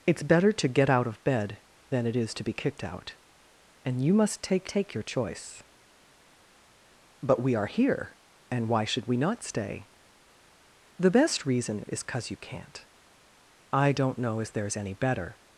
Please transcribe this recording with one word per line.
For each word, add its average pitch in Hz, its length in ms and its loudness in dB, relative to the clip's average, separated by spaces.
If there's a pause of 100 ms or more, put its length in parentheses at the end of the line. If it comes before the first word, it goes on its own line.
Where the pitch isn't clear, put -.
It's 170 160 2
better 175 280 6
to 208 160 0
get 135 220 4
out 123 180 4
of 110 160 -8
bed 110 360 0 (300)
than 123 160 0
it 117 100 0
is 117 200 0
to - 80 -8
be 110 100 -2
kicked - 300 -4
out, - 320 -10 (720)
and 127 180 -2
you 156 100 4
must 214 280 2
take - 300 -2
take - 280 -4
your 107 100 -4
choice." - 600 -6 (1600)
"But 127 200 2
we 127 120 2
are 104 120 2
here, - 500 0 (340)
and 117 180 -2
why 113 160 2
should 117 220 -4
we 123 100 0
not 165 280 -2
stay?" 101 440 -6 (1080)
"The 180 120 4
best 262 340 4
reason 120 440 -2
is - 140 -6
'cause - 280 -8
you 95 60 -8
can't. - 500 -16 (880)
I 139 200 4
don't 131 260 0
know 113 220 -2
as 107 120 -6
there's 104 240 -4
any 101 180 -6
better. 113 460 -2 (180)